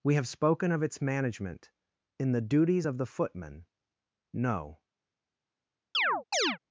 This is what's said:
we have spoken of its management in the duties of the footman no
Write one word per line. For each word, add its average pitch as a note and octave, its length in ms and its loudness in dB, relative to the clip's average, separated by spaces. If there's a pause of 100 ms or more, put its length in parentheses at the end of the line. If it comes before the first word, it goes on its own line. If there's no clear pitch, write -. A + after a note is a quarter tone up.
we C#3+ 120 4
have C#3 120 0
spoken D#3+ 440 2
of D#3+ 100 2
its D3+ 180 -2
management C3+ 720 -4 (460)
in C3+ 140 0
the A#2+ 100 2
duties D#3 460 2
of C3 140 -2
the C3 60 0
footman E2+ 600 -6 (680)
no F#2+ 460 -4 (1900)